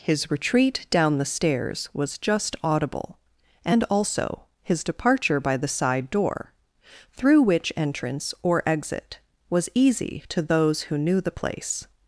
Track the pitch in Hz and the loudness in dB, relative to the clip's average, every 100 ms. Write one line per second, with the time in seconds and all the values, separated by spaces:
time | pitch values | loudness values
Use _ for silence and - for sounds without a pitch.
0 | - 151 - 147 - 247 262 - - 180 | 0 -2 -2 -4 0 2 2 0 -2 2
1 | 156 143 143 - 170 127 110 - - - | 2 2 -2 0 0 0 -4 -8 -8 -6
2 | 143 - - 214 - - 160 156 151 - | -6 -4 -2 -2 -2 -4 -2 0 -2 -6
3 | - - _ _ _ _ - 233 - 202 | -10 -16 _ _ _ _ 0 2 2 0
4 | 208 - - - _ _ - 165 - - | 0 -4 -6 -8 _ _ -4 -2 -2 0
5 | 240 262 - 147 139 131 143 - 139 131 | 2 2 2 0 0 -2 -2 -2 0 0
6 | 131 208 180 - - _ _ _ - - | -2 -2 0 -4 -10 _ _ _ -20 -20
7 | - - 254 311 226 165 - - 147 139 | -20 0 6 6 6 4 0 -2 -2 -2
8 | 123 139 - - 180 170 - 160 - - | -6 -6 -8 -4 0 2 2 -2 -2 -8
9 | _ - _ _ _ 175 170 240 269 226 | _ -20 _ _ _ -2 0 4 4 4
10 | - - - - 156 160 156 156 - 147 | -4 -8 -6 -4 2 2 4 0 -2 -2
11 | 156 190 180 - - - - - - _ | 2 0 -2 -4 -6 -6 -8 -10 -10 _